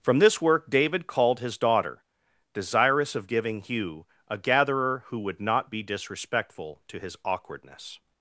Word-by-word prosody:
From 125 - +3
this 215 +4 +6
work 160 0 +3
David 155 +6 +2
called 125 -3 +2
his 120 -5 -6
daughter, 115 -1 +1 0.5
desirous 145 +2 +2
of 95 - -6
giving 115 -1 -3
Hugh 95 -8 -6 0.2
a 105 - -6
gatherer 130 +2 +2
who 120 - -7
would 100 -3 -7
not 110 +2 0
be 110 0 -6
disrespectful 100 -6 -6
to - - -13
his - - -11
awkwardness. - - -8
120 Hz, 155 wpm, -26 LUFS, 105-135 Hz, 0.5 s, this